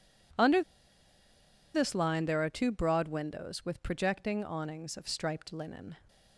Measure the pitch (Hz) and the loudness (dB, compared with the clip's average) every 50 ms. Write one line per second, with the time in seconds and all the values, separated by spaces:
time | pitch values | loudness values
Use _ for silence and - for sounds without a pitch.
0 | _ _ _ _ - _ - - 226 277 311 381 339 _ _ _ _ _ _ _ | _ _ _ _ -20 _ 4 6 6 8 8 6 4 _ _ _ _ _ _ _
1 | _ _ _ _ _ _ _ _ _ _ _ _ _ _ - 311 277 - - 185 | _ _ _ _ _ _ _ _ _ _ _ _ _ _ 0 2 2 2 2 2
2 | 165 160 160 160 160 160 156 156 156 156 - - 247 247 214 - 175 160 160 165 | 2 2 2 2 0 2 2 2 0 0 0 0 0 0 0 2 2 2 4 2
3 | 165 156 151 151 151 151 - - - - 180 - - 175 170 - - - 175 - | 2 0 -4 -4 -4 -6 -8 -8 -10 -10 -10 -6 -6 -6 -6 -4 -4 -4 -2 0
4 | 190 185 196 - - 214 208 208 208 - 165 160 156 156 156 160 165 160 - - | 0 0 0 0 -4 -4 -4 -2 -4 -4 -4 -4 -4 -6 -8 -8 -10 -10 -10 -10
5 | 165 - - - - 160 156 160 - - 175 160 160 160 - - 90 - 165 - | -8 -8 -6 -2 -2 -2 -2 -4 -8 -10 -10 -10 -8 -10 -10 -12 -14 -14 -16 -16
6 | - - _ _ _ _ _ | -20 -20 _ _ _ _ _